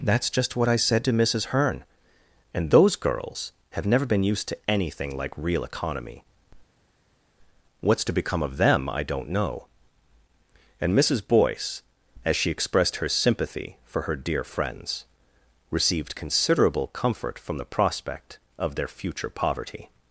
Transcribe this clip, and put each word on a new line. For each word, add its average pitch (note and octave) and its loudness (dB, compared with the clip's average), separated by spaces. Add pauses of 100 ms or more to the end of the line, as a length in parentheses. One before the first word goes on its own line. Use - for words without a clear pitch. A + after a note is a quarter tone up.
"That's A2+ 2
just - 0
what A#2+ 4
I A#2+ 4
said A2+ 2
to B2+ 2
Missus A2+ 2
Hearn. B2+ 0 (720)
And E2+ 0
those F#3 8
girls - -4 (220)
have - -4
never B2+ 2
been G#2 2
used G2+ 0
to - -6 (100)
anything D#2 -2
like C2+ -6
real D#2 -2
economy. C2 -6 (1600)
What's - 2
to - -2
become E2+ 0
of C2+ -6
them F2+ 4
I C#2+ -4
don't C#2 -4
know;" E2+ -4 (1120)
and F2+ 2
Missus B2+ 2
Boyce, - 2 (420)
as D#2+ 2
she - 0
expressed - 0
her D#2 -2
sympathy - 0 (100)
for - -4
her D#2+ -2
dear C#2+ -2
friends, A1+ -6 (680)
received D#2+ 0
considerable F2 2
comfort - -4
from D#2+ -6
the B1+ -6
prospect - -4 (220)
of D2+ -2
their D2 -4
future - -8
poverty. - -4 (220)